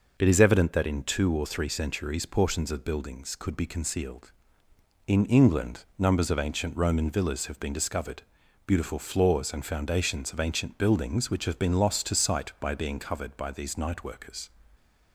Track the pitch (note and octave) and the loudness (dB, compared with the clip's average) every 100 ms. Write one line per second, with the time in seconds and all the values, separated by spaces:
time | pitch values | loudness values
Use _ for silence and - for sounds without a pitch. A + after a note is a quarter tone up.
0 | _ _ F#2+ F2+ G#2+ G2 E2 E2 D2+ D2 | _ _ 4 8 8 8 4 2 -2 -4
1 | - - F#2+ D#2 D2 - D2+ - D2+ - | -4 0 2 2 -2 -4 -4 -4 -4 -6
2 | D2 E2 - - F#2 - D#2 D2 - D#2 | -6 -6 -2 0 0 0 -4 -4 -4 -6
3 | C2+ B1+ C#2 - - D2 E2+ F2 D#2 - | -6 -12 -12 -8 -8 -6 -4 -4 -4 -6
4 | C2+ B1 - _ _ _ _ _ _ _ | -8 -12 -20 _ _ _ _ _ _ _
5 | - G2+ G2+ B2 B2+ D2+ A#1+ A#1 - - | 2 2 6 8 8 6 -4 -10 -16 0
6 | F#2+ F#2 E2 D2 D2 D#2+ E2+ E2 F2 E2 | 2 4 2 0 -2 -4 -6 0 2 2
7 | D#2 G2+ F2 C2 - D2+ C#2+ C#2 - F2+ | 0 0 -2 -4 -8 -8 -6 -4 -4 -4
8 | - - _ _ _ _ - F#2 D#2+ D2+ | -6 -12 _ _ _ _ 0 0 0 -6
9 | - F#2+ F#2 D2+ C2+ D2+ - D2+ D2+ F2+ | -4 2 4 4 -2 -8 -6 -4 0 0
10 | - D2+ C2+ D#2 D#2+ - - - G2+ G2+ | 0 -4 -6 -4 -2 -2 -8 0 2 2
11 | B1+ F#2+ - F#2+ - - F#2 F2+ G2+ - | 2 -2 -2 -4 -4 -2 0 2 2 0
12 | - - - E2 - - C#2+ C#2+ D2+ C#2+ | -4 -2 0 -2 -4 -8 -6 -4 -4 -6
13 | - D2+ C#2+ - C#2 C#2+ C#2+ - D#2+ E2+ | -6 -8 -8 -8 -8 -6 -8 -4 -4 -6
14 | - - - - - _ _ _ _ _ | -10 -14 -16 -16 -16 _ _ _ _ _
15 | _ | _